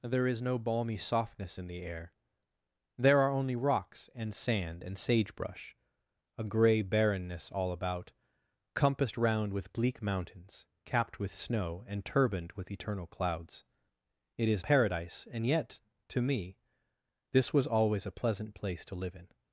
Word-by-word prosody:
There 125 +1 +1
is 125 -2 +1
no 125 0 +1
balmy 115 -1 -1
softness 115 -4 -2
in 90 -1 -8
the 90 0 -9
air. 85 0 -9 0.8
There 140 +3 +8
are 135 0 +5
only 135 -2 0
rocks, 140 +3 0
and 110 -3 -5
sand, 95 -7 -1
and 95 +2 -8
sagebrush, 110 -2 -1 0.6
a 110 - -4
gray 110 +1 +5
barrenness 95 -4 +1
all 95 -2 -1
about, 90 0 -4 0.6
compassed 140 -4 +2
round 110 -3 +2
with 100 -1 -5
bleak 120 +1 0
mountains, 95 -2 -5 0.2
capped - - 0
with 100 -1 -4
snow 95 -4 -3
and 100 -1 -6
turbaned 100 -11 +2
with 95 0 -10
eternal 100 -2 -5
clouds. 85 -2 -4 0.7
It 115 - +1
is 105 -4 +2
Paradise, 100 - +2
and 115 -1 -3
yet, 155 +6 +1 0.3
to 125 - 0
me, 110 -9 -1 0.7
this 130 -1 +5
was 140 -3 +5
always 110 -3 +2
a - - -5
pleasant 110 -2 -2
place 95 -6 -6
to 95 - -9
live 90 0 -5
in. 90 0 -17
105 Hz, 155 wpm, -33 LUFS, 90-120 Hz, 0.8 s, There